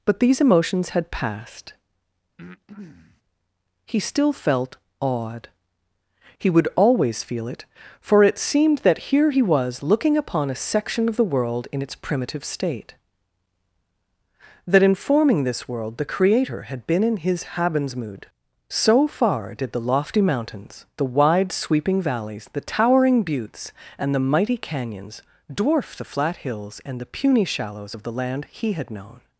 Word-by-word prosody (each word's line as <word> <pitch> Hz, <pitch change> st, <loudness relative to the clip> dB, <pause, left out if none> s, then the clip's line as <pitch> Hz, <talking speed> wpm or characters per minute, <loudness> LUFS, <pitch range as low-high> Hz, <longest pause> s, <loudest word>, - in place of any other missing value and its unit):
But 205 Hz, -2 st, +1 dB
these 260 Hz, +3 st, +4 dB
emotions 180 Hz, -, +4 dB
had 170 Hz, -2 st, -3 dB
passed. 110 Hz, +1 st, -8 dB, 2.1 s
He 220 Hz, -, -2 dB
still 290 Hz, +8 st, +1 dB
felt 130 Hz, -, -2 dB, 0.2 s
awed 115 Hz, -4 st, -4 dB, 0.9 s
he 195 Hz, -, +1 dB
would 165 Hz, -2 st, +4 dB
always 190 Hz, -, +3 dB
feel 120 Hz, -1 st, -7 dB
it, 125 Hz, -, -10 dB, 0.4 s
for 205 Hz, 0 st, +5 dB
it 200 Hz, -, +5 dB
seemed 300 Hz, 0 st, +3 dB
that -, -, +2 dB
here 295 Hz, +2 st, +4 dB
he 270 Hz, -2 st, +3 dB
was 135 Hz, -, 0 dB
looking 265 Hz, -, +3 dB
upon 155 Hz, -, -2 dB
a 130 Hz, -, -4 dB
section 220 Hz, -, -1 dB
of 225 Hz, -, -2 dB
the 235 Hz, -, +4 dB
world 120 Hz, -, -2 dB
in 140 Hz, -, -4 dB
its 135 Hz, -1 st, -7 dB
primitive 140 Hz, 0 st, -6 dB
state; -, -, -6 dB, 1.7 s
that 195 Hz, +2 st, +6 dB
in 195 Hz, 0 st, +6 dB
forming 280 Hz, -, +3 dB
this 125 Hz, -2 st, -4 dB
world 115 Hz, -2 st, -7 dB
the 150 Hz, -, -5 dB
creator 215 Hz, +7 st, +2 dB
had 125 Hz, -4 st, -11 dB
been 175 Hz, +6 st, +2 dB
in 225 Hz, -1 st, +1 dB
his 180 Hz, 0 st, -2 dB
habens 150 Hz, -7 st, -1 dB
mood 110 Hz, -5 st, -10 dB, 0.4 s
so 255 Hz, +7 st, +4 dB
far 230 Hz, -7 st, -1 dB
did 130 Hz, -5 st, -7 dB
the 120 Hz, -1 st, -4 dB
lofty 140 Hz, -, +1 dB
mountains, 115 Hz, -, -4 dB
the 140 Hz, -, -1 dB
wide, 155 Hz, +8 st, +3 dB
sweeping 170 Hz, +5 st, 0 dB
valleys, 110 Hz, -, -6 dB
the 145 Hz, -, -4 dB
towering 255 Hz, +2 st, +4 dB
buttes, 140 Hz, -, -6 dB, 0.3 s
and 140 Hz, 0 st, -2 dB
the 135 Hz, -, +1 dB
mighty 165 Hz, -, +1 dB
canyons 115 Hz, -, -8 dB, 0.3 s
dwarf 275 Hz, -, -1 dB
the -, -, -9 dB
flat 150 Hz, +5 st, -3 dB
hills 105 Hz, -5 st, -9 dB
and 130 Hz, -3 st, -9 dB
the 125 Hz, -, -12 dB
puny 260 Hz, -7 st, +2 dB
shallows 105 Hz, -5 st, -6 dB
of 110 Hz, -2 st, -12 dB
the 120 Hz, -, -7 dB
land 130 Hz, +3 st, -4 dB
he 225 Hz, -3 st, -3 dB
had 145 Hz, -8 st, -7 dB
known. 110 Hz, +3 st, -13 dB
150 Hz, 155 wpm, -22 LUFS, -, 2.1 s, that